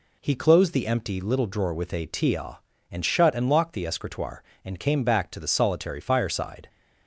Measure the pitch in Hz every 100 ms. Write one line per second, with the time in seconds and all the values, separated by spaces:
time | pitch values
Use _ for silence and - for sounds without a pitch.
0 | _ _ - 135 - 165 185 139 110 117
1 | 110 95 98 131 110 104 92 82 87 87
2 | 80 - 151 82 76 - _ _ _ 87
3 | - - 170 120 123 151 165 - 82 -
4 | 90 - 67 57 _ _ 98 92 139 147
5 | 120 107 92 - 78 - 110 90 82 73
6 | - 131 95 - - - - _ _ _